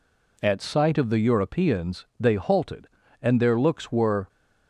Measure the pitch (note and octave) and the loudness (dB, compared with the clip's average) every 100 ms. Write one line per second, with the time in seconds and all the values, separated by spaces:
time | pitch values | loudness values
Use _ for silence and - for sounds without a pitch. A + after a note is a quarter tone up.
0 | _ _ _ _ G#2 G2 - D3+ D#3 D3+ | _ _ _ _ -2 -2 -2 0 2 0
1 | A#2 A2 A2+ A2+ F#2+ - F3+ G2 E2+ F2+ | 0 2 2 0 0 -2 0 0 -4 -8
2 | - _ A#2 G#2 - F#3+ - - - _ | -14 _ 0 0 0 -2 -2 -12 -18 _
3 | _ _ A#2+ B2 A#2+ A#2 D3 D#3 - A#2 | _ _ 0 2 2 2 0 -2 -4 0
4 | A2 G2+ F#2+ _ _ _ | 0 0 -4 _ _ _